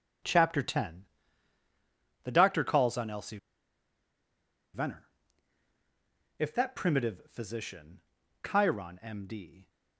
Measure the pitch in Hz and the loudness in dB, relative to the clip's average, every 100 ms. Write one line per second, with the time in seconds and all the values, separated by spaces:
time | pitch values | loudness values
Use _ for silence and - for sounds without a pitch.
0 | _ _ - 175 165 147 - 151 98 87 | _ _ 2 4 6 2 -2 -2 -4 -10
1 | 101 _ _ _ _ _ _ _ _ _ | -20 _ _ _ _ _ _ _ _ _
2 | _ _ - 123 190 175 127 147 123 120 | _ _ 0 4 6 4 2 4 4 0
3 | 110 107 - 104 _ _ _ _ _ _ | -6 -8 -8 -14 _ _ _ _ _ _
4 | _ _ _ _ _ _ _ - 143 85 | _ _ _ _ _ _ _ -4 -4 -6
5 | _ _ _ _ _ _ _ _ _ _ | _ _ _ _ _ _ _ _ _ _
6 | _ _ _ _ 151 - 254 - 180 139 | _ _ _ _ -4 -2 -4 -2 0 2
7 | 117 95 - - 104 113 - 90 76 90 | 0 -6 -14 -12 -8 -6 -8 -12 -16 -20
8 | _ _ _ _ - 202 202 107 87 90 | _ _ _ _ -2 2 2 0 -6 -12
9 | 113 104 95 110 85 85 95 _ _ | -10 -8 -8 -10 -10 -20 -20 _ _